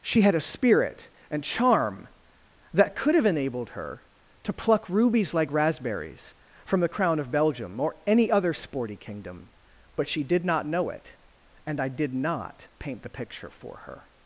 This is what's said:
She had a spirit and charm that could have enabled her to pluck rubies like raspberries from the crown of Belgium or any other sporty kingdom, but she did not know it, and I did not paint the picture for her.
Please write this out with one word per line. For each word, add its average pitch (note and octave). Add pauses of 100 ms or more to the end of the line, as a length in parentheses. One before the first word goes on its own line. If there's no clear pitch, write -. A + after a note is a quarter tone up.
She -
had G3
a D#3
spirit D3+ (200)
and D3+
charm C3 (680)
that G3
could D#4
have C#4+
enabled C3+
her D2+ (400)
to G#3
pluck -
rubies G#3+
like D#3+
raspberries B2+ (320)
from F#3+
the E3+
crown E3+
of C3
Belgium B2
or D3 (120)
any A3
other F3+
sporty A#2
kingdom, F#2+ (460)
but D3
she D3+
did F3
not D#3+
know D#3
it, - (500)
and D3
I C3+
did C3
not C3 (120)
paint -
the -
picture -
for -
her. - (180)